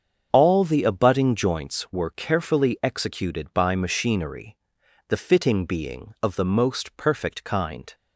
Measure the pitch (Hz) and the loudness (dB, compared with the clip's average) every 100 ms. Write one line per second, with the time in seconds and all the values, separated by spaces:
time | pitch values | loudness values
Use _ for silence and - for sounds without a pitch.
0 | _ _ _ 127 165 190 175 151 101 95 | _ _ _ 4 6 4 2 2 0 4
1 | 123 131 135 110 101 80 69 - - 90 | 4 4 2 2 0 0 -4 -8 -6 -6
2 | 82 - - 160 - 151 135 107 127 - | -6 -6 -2 -2 2 2 2 0 -4 -4
3 | 101 - 92 80 76 - 90 95 90 - | -6 -4 -4 -4 -4 0 2 0 -2 -2
4 | 120 104 76 65 110 _ _ _ _ _ | 0 0 -2 -8 -16 _ _ _ _ _
5 | _ 110 - 180 139 101 85 85 69 64 | _ -6 2 2 4 0 -2 -4 -6 -10
6 | 104 - 104 - 92 104 127 - - - | -14 -6 -4 -2 0 2 0 -2 -10 -2
7 | 151 151 85 - - 101 80 76 - - | -2 -2 -6 -8 -6 -4 -4 -10 -16 -20
8 | _ | _